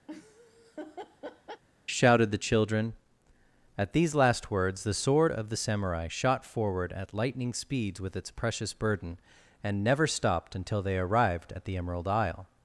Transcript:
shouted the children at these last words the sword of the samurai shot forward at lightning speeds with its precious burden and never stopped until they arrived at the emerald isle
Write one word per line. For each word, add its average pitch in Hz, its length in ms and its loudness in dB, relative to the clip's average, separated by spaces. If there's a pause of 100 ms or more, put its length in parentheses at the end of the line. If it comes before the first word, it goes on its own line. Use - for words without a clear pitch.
(1900)
shouted 117 420 6
the 104 60 -2
children 110 560 0 (840)
at 101 160 -2
these 156 200 4
last 127 380 4
words 95 340 0
the 104 100 0
sword 156 380 4
of 110 200 -4
the 110 60 -4
samurai 92 540 -2
shot - 360 0
forward 92 460 -2
at 95 220 -8
lightning 123 400 -2
speeds 101 460 -4
with 95 160 -6
its - 160 -8
precious 113 420 -4
burden 95 440 -2 (460)
and 101 200 0
never 139 240 4
stopped - 480 0
until 101 260 -2
they 95 160 0
arrived 92 560 2
at 92 120 -10
the 92 120 -4
emerald 87 300 -4
isle 98 400 0 (160)